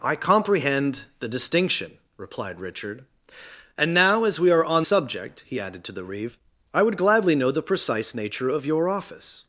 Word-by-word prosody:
"I - - -1
comprehend 140 -10 0 0.2
the 120 - -7
distinction," 165 +9 +1 0.2
replied 90 -2 -11
Richard. 100 +6 -11 0.7
"And 150 +3 +1
now, 190 +5 +5
as 205 -7 +3
we 180 +1 +4
are 165 -1 +4
on 165 0 +3
subject," 160 -8 0
he - - -7
added 95 -2 -11
to - - -8
the 95 - -11
reeve, 105 +5 -10 0.4
"I 180 - +3
would 215 -1 +1
gladly 195 -2 +3
know 130 -2 +1
the 160 +5 -5
precise 115 - +1
nature 115 +3 -5
of 150 -2 -4
your 160 +4 0
office?" - - -6
155 Hz, 175 wpm, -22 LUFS, 120-185 Hz, 0.7 s, now